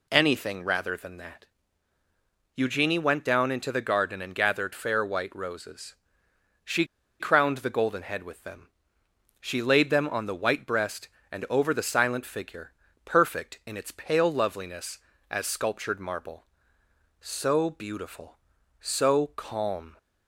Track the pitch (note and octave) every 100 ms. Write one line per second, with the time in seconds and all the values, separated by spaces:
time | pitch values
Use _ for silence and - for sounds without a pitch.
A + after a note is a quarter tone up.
0 | _ C#3+ D#3 B2 G#2+ G2 F#2 F2+ F#2 F2+
1 | F#2 F2+ E2+ - _ _ _ _ _ _
2 | _ _ _ _ _ - C3 B2+ D3+ E3+
3 | D3+ C#3+ C3 B2 B2+ C3 C3+ B2 A2+ G2+
4 | G2 G2 F#2 F#2+ G#2 G2+ G2 - A#2 A2
5 | G#2 F#2+ F#2+ G2 F#2 F2 - F2 - _
6 | _ _ _ _ _ _ - - E3 _
7 | _ _ - D#3 C#3+ C3+ B2+ A2+ A2 G2+
8 | F2 G2+ F2 E2+ - F2+ F2 _ _ _
9 | _ _ _ _ - B2+ A#2+ C#3 C#3+ D3
10 | D3 A#2 G#2 F#2 G#2+ D3 C3 A#2 G#2+ -
11 | - _ _ G2 - C3 C#3+ C#3 - B2
12 | B2 B2 - G#2+ F#2 E2+ E2 _ _ _
13 | - E3+ E3 E2+ E2+ - - G#2 - -
14 | - D#3+ E3+ C#3 G#2+ G2 F#2 F2 - -
15 | _ _ _ G#2 - - A2 G#2+ - F#2+
16 | F#2 F2 D#2+ D#2+ _ _ _ _ _ _
17 | _ _ - - C3+ D3+ E3 D#3+ G#2 G#2
18 | F2 - E2 _ _ _ _ _ - -
19 | C3+ C#3 D3 - - A2 G#2 F2+ E2 D#2+
20 | _ _